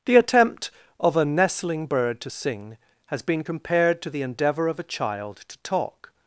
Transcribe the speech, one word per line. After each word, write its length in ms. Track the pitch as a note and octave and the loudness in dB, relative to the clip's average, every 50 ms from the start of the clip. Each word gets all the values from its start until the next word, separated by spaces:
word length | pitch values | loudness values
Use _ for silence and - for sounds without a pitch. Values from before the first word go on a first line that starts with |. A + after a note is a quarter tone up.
| _ | _
The 100 | - A#3+ | 6 6
attempt 560 | A#3+ A#3 - - A#3+ A#3 A#3 - - - - _ - _ _ _ _ | 6 6 6 6 6 6 6 2 -8 -12 -14 _ -18 _ _ _ _
of 160 | - E3+ C#3+ | 0 2 2
a 100 | E3 D3+ | 2 0
nestling 600 | D3 D3 E3 F#3+ F3+ - - - E3+ E3 D#3 D#3 | 2 4 2 2 2 0 -6 -6 -6 -6 -6 -4
bird 340 | C#3 D3 C3 A#2+ A#2+ A#2+ A#2 | -2 0 0 0 0 -4 -6
to 100 | - C3 | -10 -14
sing 480 | - - - C#3+ A#2+ G2+ G#2 G#2+ A2 _ _ _ _ _ _ | -12 -6 -6 -6 -6 -6 -12 -16 -18 _ _ _ _ _ _
has 160 | _ D3+ C3 | _ -10 -6
been 220 | - - E3 D#3 | -4 -2 -2 -2
compared 580 | D3+ - E3 D#3+ _ - F3 E3+ E3+ E3+ E3+ E3+ | -2 -6 -8 -8 _ 0 2 2 4 2 2 -2
to 80 | - D#3+ | -6 -8
the 120 | C#3 C#3+ | -6 -6
endeavour 460 | C3+ B2+ B2 - D3 D3 D3+ D#3 E3 E3 | -6 -6 -4 0 0 0 0 0 -2 -2
of 100 | D#3 - | -2 -6
a 60 | E3 | -10
child 560 | - - - C3+ A2 G#2 G2+ G#2 G#2 G2 - - - | -12 -6 -4 -4 -4 -4 -6 -8 -10 -12 -16 -20 -20
to 100 | - _ _ | -20 _ _
talk. 480 | - G3 F3+ B2 - _ _ - - _ _ _ | -4 -4 -2 -4 -4 _ _ -20 -20 _ _ _